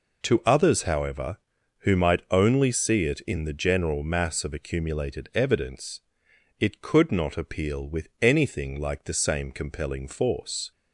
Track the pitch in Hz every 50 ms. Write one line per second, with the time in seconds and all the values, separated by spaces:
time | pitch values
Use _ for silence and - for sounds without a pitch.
0 | _ _ _ _ - - 123 113 - 117 127 156 - 120 107 - - 90 80 73
1 | 73 71 69 71 65 69 95 _ _ _ _ _ _ _ _ _ - 101 98 90
2 | 87 87 87 - _ _ - 95 98 113 127 139 139 127 117 - - - 113 107
3 | 82 71 71 - - - 82 82 78 78 73 73 - 90 92 95 87 80 76 73
4 | 73 78 85 87 87 82 - - - 76 71 71 - - - 85 80 80 78 76
5 | 73 71 - 71 67 - - 110 127 139 120 71 67 64 65 - - - - -
6 | _ _ _ _ _ _ _ _ _ _ _ _ 110 101 - _ - - - 151
7 | 165 160 123 90 78 71 - - 78 _ - - 78 73 71 69 71 71 78 80
8 | - - _ _ 117 117 139 160 143 - - - 69 67 69 71 73 71 73 -
9 | _ - 78 - - - 78 71 69 67 - - 76 71 - - 78 69 67 67
10 | 67 - - - 127 127 98 - - - - - - - _ _ _ _